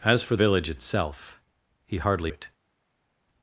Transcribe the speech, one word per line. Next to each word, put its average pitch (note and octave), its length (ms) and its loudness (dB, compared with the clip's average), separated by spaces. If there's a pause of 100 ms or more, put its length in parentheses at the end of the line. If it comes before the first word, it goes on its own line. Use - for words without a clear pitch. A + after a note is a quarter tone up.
As A#2 200 4
for - 120 -2
village F#2+ 340 2
itself, - 720 -6 (460)
he G2+ 100 -6
hardly F2 340 0
it. - 200 -8 (960)